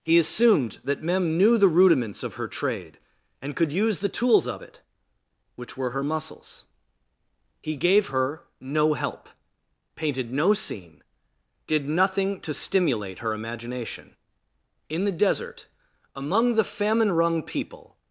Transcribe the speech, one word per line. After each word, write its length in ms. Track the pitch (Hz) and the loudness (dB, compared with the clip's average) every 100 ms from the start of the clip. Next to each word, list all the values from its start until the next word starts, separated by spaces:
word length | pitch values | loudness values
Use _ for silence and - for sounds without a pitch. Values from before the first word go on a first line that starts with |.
He 140 | - 170 | 4 4
assumed 600 | 160 - 233 175 117 - | 4 4 6 6 2 -6
that 200 | 135 143 | -6 -4
Mem 340 | 156 190 170 165 | -2 0 0 2
knew 200 | 208 233 | 4 6
the 100 | 190 | 4
rudiments 560 | 160 185 143 110 - | 6 6 4 0 -6
of 100 | 120 | -8
her 120 | 113 110 | -6 -8
trade 500 | - 139 110 82 _ _ _ _ _ | -4 -4 -4 -8 _ _ _ _ _
and 140 | 139 | -10
could 160 | 139 160 | -2 -2
use 280 | 160 226 196 | 2 0 0
the 100 | 196 | -4
tools 380 | - 247 214 120 | -2 2 2 2
of 160 | 98 | -8
it, 200 | 87 - _ _ _ _ _ _ _ - | -12 -18 _ _ _ _ _ _ _ -12
which 200 | 123 131 | -12 -4
were 140 | 127 | -4
her 140 | 131 | -2
muscles. 640 | 143 156 - - - - - _ _ _ _ _ _ _ _ _ | -2 -2 -4 -8 -14 -16 -18 _ _ _ _ _ _ _ _ _
He 160 | 156 | -8
gave 340 | 147 170 202 190 | -2 4 2 2
her 340 | 135 131 156 _ _ | -2 -2 -4 _ _
no 320 | 131 151 156 | -4 0 2
help, 380 | 139 139 - - _ _ _ _ _ _ | 0 -4 -6 -20 _ _ _ _ _ _
painted 380 | - 156 131 117 | -4 -2 -2 -4
no 200 | 131 175 | 0 2
scene, 500 | 208 - 110 85 82 _ _ _ _ _ _ - | 2 0 -6 -10 -20 _ _ _ _ _ _ -2
did 220 | 156 139 | -2 0
nothing 520 | 160 190 196 190 190 | 0 0 0 -2 -4
to 120 | - | -4
stimulate 680 | 143 - 190 170 113 98 90 | -4 0 0 2 0 -4 -6
her 120 | 113 | -6
imagination. 800 | 107 113 117 120 127 113 - - _ _ _ _ _ _ _ _ | -4 -6 -8 -6 -6 -6 -10 -14 _ _ _ _ _ _ _ _
In 160 | 160 | -2
the 80 | 202 | -2
desert, 540 | 165 196 135 92 - - _ _ _ _ | 2 2 2 -4 -12 -20 _ _ _ _
among 400 | 139 139 196 247 | -8 0 2 4
the 100 | 220 | 2
famine 480 | - - 208 226 214 | 0 -2 0 2 2
wrung 300 | 165 170 165 | 2 2 0
people 540 | 160 147 - 78 78 _ _ | -2 -4 -4 -10 -18 _ _